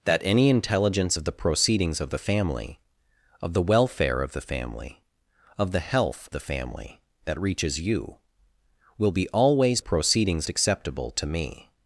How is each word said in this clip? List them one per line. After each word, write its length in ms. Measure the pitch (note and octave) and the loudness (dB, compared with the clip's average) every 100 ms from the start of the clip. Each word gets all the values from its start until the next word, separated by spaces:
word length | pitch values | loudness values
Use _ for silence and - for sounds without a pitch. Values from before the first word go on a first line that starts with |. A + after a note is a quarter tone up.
That 160 | - E2+ | 2 2
any 260 | F#2+ A2 C#3 | 4 4 6
intelligence 680 | B2+ - G2 G2+ G2 F2+ | 4 2 2 2 2 0
of 100 | E2+ | 0
the 60 | D#2 | -2
proceedings 680 | - E2+ D2+ - G#2+ F2 D2+ | -2 0 2 2 2 0 -2
of 100 | C#2+ | -4
the 80 | D2 | -4
family, 640 | - G#2 F#2 B1 G1+ - _ _ _ _ _ _ | -2 0 0 -2 -8 -14 _ _ _ _ _ _
of 120 | - | -2
the 80 | F#2 | 0
welfare 600 | F2+ A2 B2+ - C#2 B1+ | 4 4 4 0 0 0
of 120 | C2+ | -4
the 80 | C2+ | -6
family, 640 | - C2 B1 A1+ A#1 - _ _ _ _ _ - | -6 -6 -6 -10 -12 -16 _ _ _ _ _ -4
of 140 | F#2+ | -2
the 80 | F2+ | -2
health 500 | - C3 F2+ - - | 0 0 0 -4 -12
the 80 | D2 | -10
family, 600 | - C#2 B1 A1 G#1+ - _ _ - | -6 -6 -6 -10 -14 -20 _ _ -8
that 140 | D#2 | -2
reaches 400 | G2 F2+ D#2+ E2 | -2 0 -2 -2
you, 360 | F2+ A2 - - _ _ _ _ _ _ _ - | -2 -2 -4 -14 _ _ _ _ _ _ _ 0
will 140 | G#2 | 0
be 160 | F2+ F2+ | 2 0
always 540 | G#2+ C3+ C#3+ B2+ A#2+ | 2 4 4 2 2
proceedings 680 | - E2 - A#2 G#2 E2 D2 | 0 0 2 2 2 0 -2
acceptable 600 | - - G2 - C2 A#1+ | -2 0 0 -4 -6 -6
to 160 | - D2 | -6 -4
me. 440 | E2 D2+ - - _ | -4 -6 -10 -20 _